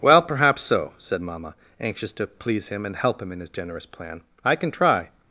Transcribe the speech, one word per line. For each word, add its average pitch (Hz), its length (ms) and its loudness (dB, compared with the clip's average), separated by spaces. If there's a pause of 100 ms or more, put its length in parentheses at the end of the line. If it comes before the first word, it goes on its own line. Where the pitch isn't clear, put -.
"Well, 160 220 8
perhaps 143 400 2
so," 87 340 0
said - 240 -4
mamma, 82 320 -10 (260)
anxious 113 340 -6
to 107 120 -4
please 107 440 -4
him 104 180 -6
and 101 80 -8
help 120 260 0
him 92 100 -8
in 90 80 -10
his 85 120 -12
generous 85 340 -8
plan. 85 360 -14 (220)
"I 135 120 4
can 160 160 -4
try. 123 400 2 (180)